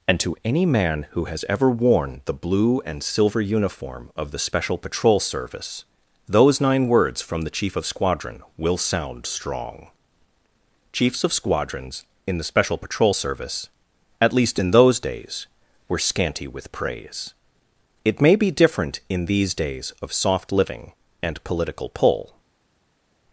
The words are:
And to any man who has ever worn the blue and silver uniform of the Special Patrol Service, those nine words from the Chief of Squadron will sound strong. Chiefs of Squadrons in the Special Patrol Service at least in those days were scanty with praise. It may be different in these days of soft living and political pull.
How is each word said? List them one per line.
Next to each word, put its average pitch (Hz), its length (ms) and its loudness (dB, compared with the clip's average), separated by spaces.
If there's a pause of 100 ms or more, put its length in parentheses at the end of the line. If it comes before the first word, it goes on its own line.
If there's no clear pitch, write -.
And 92 120 2
to 85 240 -2
any 147 220 0
man 87 460 2
who 85 140 -2
has 80 220 -8
ever 131 220 2
worn 101 560 2
the 78 80 -4
blue 101 520 0
and 76 180 -8
silver 107 380 0
uniform 92 760 -4
of 76 160 -6
the - 80 -8
Special - 380 -2
Patrol - 420 2
Service, - 640 -8 (420)
those 131 340 6
nine 135 260 2
words 95 340 2
from 82 220 -4
the 78 60 -4
Chief - 260 -4
of 82 100 -4
Squadron 85 540 -2 (180)
will 85 200 0
sound 67 480 -4
strong. - 600 -8 (1040)
Chiefs - 320 0
of 170 100 0
Squadrons 71 720 -4 (200)
in 92 120 -2
the 80 60 -4
Special 92 340 0
Patrol - 360 2
Service 64 560 -6 (540)
at 113 120 4
least 123 260 2
in 92 100 0
those 123 300 8
days - 480 -10 (400)
were 87 100 -2
scanty 76 480 -2
with 65 260 -12
praise. - 600 -8 (720)
It 110 160 0
may 156 160 8
be 214 140 2
different 113 580 2
in 90 160 0
these 98 300 2
days 67 480 -6
of - 100 -10
soft - 400 0
living 92 400 0 (300)
and 82 200 -6
political 82 460 -4
pull. 69 460 0 (1000)